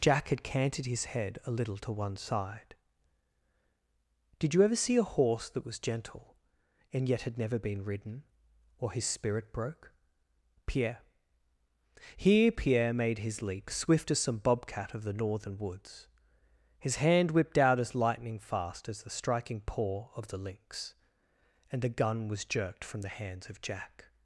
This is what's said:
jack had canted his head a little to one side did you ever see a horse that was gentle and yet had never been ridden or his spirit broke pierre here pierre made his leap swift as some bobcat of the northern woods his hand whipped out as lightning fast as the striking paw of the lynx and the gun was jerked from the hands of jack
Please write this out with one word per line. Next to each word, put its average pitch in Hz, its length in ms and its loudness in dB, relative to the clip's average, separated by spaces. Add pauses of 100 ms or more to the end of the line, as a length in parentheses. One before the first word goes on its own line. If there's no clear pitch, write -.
jack 143 280 4
had 135 120 2
canted 135 460 0
his 123 180 -2
head 104 400 -4
a 131 60 -4
little 113 260 -2
to - 140 -8
one 101 260 -4
side 104 560 -6 (1700)
did 151 160 0
you 185 80 10
ever 214 120 6
see 247 200 2
a 233 160 4
horse 117 400 4
that - 140 -6
was 117 120 -10
gentle - 580 -6 (560)
and 131 160 0
yet 123 140 2
had 117 160 -6
never 113 220 -2
been 101 260 -4
ridden 107 380 -6 (560)
or - 120 -4
his 117 140 -4
spirit 110 480 -4
broke 120 400 -8 (720)
pierre 117 380 -2 (1120)
here 214 340 6
pierre 117 420 2
made 117 260 0
his 110 240 -6
leap 98 260 -6
swift - 400 2
as 151 80 2
some 113 220 -2
bobcat 123 560 0
of 107 80 -8
the 104 100 -2
northern 107 460 -2
woods 98 480 -10 (720)
his 131 160 -2
hand 175 340 4
whipped 160 300 4
out 127 200 6
as 120 140 -2
lightning 117 460 0
fast 90 500 -6
as 107 140 -10
the - 120 -12
striking 120 460 -2
paw 101 540 -4
of 113 140 -10
the 95 80 -8
lynx - 580 -12 (760)
and 123 120 -2
the 123 60 2
gun 113 380 0
was 104 160 -4
jerked 95 400 -4
from - 180 -8
the 98 140 -8
hands 92 360 -10
of 101 100 -16
jack - 480 -12 (160)